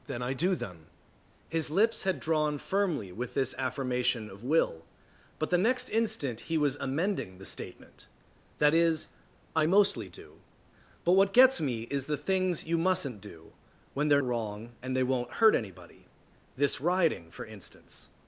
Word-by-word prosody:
"Then 120 - -5
I 125 +2 -2
do 180 +7 +1
them." 85 - -9 0.6
His 160 -2 0
lips 210 +8 +3
had 190 -1 -1
drawn 150 -2 0
firmly 165 - -2
with 120 +6 -6
this 130 -1 +3
affirmation 125 -4 -1
of 100 +3 -13
will, 120 - 0 0.5
but 155 - -3
the 180 - +4
next 245 +6 +2
instant 210 - +1
he 165 - -2
was 145 -3 +1
amending 140 - -2
the 95 - -12
statement - - -7 0.5
"That 150 0 +3
is, 165 -1 +4 0.5
I 155 -1 +3
mostly 180 - +3
do. 90 - -13 0.6
But 175 - +3
what 195 +1 +4
gets 260 +3 +7
me 125 -7 -2
is 135 +3 -3
the 150 -1 -1
things 185 +2 -1
you 165 +1 -1
mustn't 165 - +2
do 85 -5 -14 0.4
when 145 +2 -1
they're 145 -1 +4
wrong 115 -2 -4
and 130 0 -3
they 130 - +2
won't 125 -1 -1
hurt 225 -1 +5
anybody 100 -5 -6 0.5
this 140 -1 +2
riding, 165 - +1
for - - -8
instance." - - -7
145 Hz, 165 wpm, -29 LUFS, 120-180 Hz, 0.6 s, gets